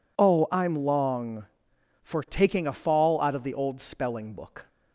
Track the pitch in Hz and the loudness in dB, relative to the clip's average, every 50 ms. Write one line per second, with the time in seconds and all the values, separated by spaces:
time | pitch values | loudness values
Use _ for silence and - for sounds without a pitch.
0 | _ _ _ - 208 196 175 160 156 - 180 185 180 175 160 147 139 143 143 143 | _ _ _ 4 6 6 6 6 4 2 2 0 0 0 0 0 0 2 2 2
1 | 139 135 127 123 120 117 113 107 101 _ _ _ _ _ _ _ _ _ _ _ | 2 0 0 -2 -4 -8 -8 -10 -12 _ _ _ _ _ _ _ _ _ _ _
2 | _ - - 156 135 _ - - 196 - - 190 165 143 131 - - 170 156 156 | _ -6 -6 -6 -6 _ 2 2 2 2 2 -2 -4 -4 -6 -4 -2 0 2 4
3 | 156 165 165 - - 143 135 139 120 139 123 139 139 135 131 131 - - - - | 4 2 2 2 0 -2 -2 -2 -6 -6 -4 -4 -4 -4 -4 -6 -12 -14 -8 -6
4 | 135 123 117 113 107 107 104 85 80 - _ - - _ _ _ _ _ | -6 -4 -4 -6 -10 -10 -12 -14 -16 -16 _ -20 -20 _ _ _ _ _